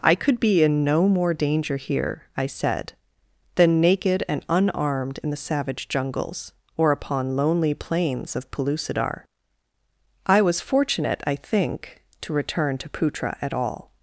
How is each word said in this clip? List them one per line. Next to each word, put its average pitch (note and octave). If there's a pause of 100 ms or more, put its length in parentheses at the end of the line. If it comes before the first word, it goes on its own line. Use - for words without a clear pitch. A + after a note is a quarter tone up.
"I E3+
could A#3+
be G3
in D3
no D#3
more F3+
danger D3+
here," - (120)
I C#3
said, - (600)
"than E3
naked F#3
and D3
unarmed D3
in D3+
the D3
savage C#3
jungles - (240)
or D#3+
upon C3
lonely D#3
plains D3
of C3
Pellucidar. - (1000)
I G3+
was F3
fortunate, C4
I C#3+
think, - (200)
to -
return D3
to -
Phutra -
at C#3
all. B2 (120)